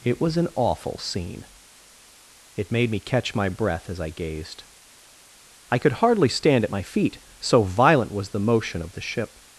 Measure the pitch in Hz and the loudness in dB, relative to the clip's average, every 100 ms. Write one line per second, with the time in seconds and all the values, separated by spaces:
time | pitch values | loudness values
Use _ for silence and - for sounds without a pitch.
0 | 120 - 170 165 170 - 113 - - - | -2 0 0 0 -2 0 -2 -2 -6 -8
1 | - 101 87 - - - - - - - | -6 -6 -6 -10 -16 -20 -20 -20 -20 -20
2 | - - - - - - 101 120 120 104 | -20 -20 -20 -20 -12 -8 -2 0 0 -2
3 | - 127 - 110 98 90 110 82 - 90 | 0 -2 0 -2 -2 -2 -2 -2 -6 -8
4 | 80 82 82 78 82 - - - - - | -8 -6 -8 -8 -12 -16 -20 -20 -20 -20
5 | - - - - - - - 120 151 123 | -20 -20 -20 -20 -20 -20 -4 0 2 2
6 | 233 226 131 - 160 131 107 98 92 214 | 2 4 2 4 4 4 2 -4 -4 0
7 | 160 - - - - 127 98 92 135 151 | 0 -2 -20 -12 2 4 4 4 6 6
8 | 107 101 98 107 104 113 - 87 82 104 | 2 -4 -4 -2 2 2 0 -8 -8 -10
9 | - - 107 - - | -8 -6 -6 -10 -20